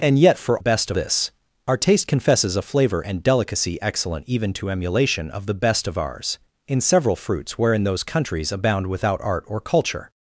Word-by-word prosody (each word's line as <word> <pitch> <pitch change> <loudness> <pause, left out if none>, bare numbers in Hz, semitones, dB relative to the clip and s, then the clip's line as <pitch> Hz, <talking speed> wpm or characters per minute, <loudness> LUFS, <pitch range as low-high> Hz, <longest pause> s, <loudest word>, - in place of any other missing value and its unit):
And 140 -3 +4
yet 180 +4 +7
for 120 - 0
best 115 -3 +1
this, - - 0 0.3
our 130 - +2
taste 195 +8 +4
confesses 130 - +3
a 100 - -1
flavour 130 -12 +1
and 95 -2 -7
delicacy 130 -5 +1
excellent - - -3
even 115 -6 -2
to 100 0 -6
emulation 90 0 0
of 100 +4 -10
the 105 - -2
best 110 +2 +1
of - - -6
ours, - - -4 0.3
in 135 -2 0
several 185 +6 +4
fruits - - -6
wherein 115 -2 +2
those 95 -4 -1
countries 85 - -3
abound 95 -1 0
without 95 -1 -2
art - - -3
or - - -5
culture. - - -1
110 Hz, 185 wpm, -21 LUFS, 95-130 Hz, 0.3 s, yet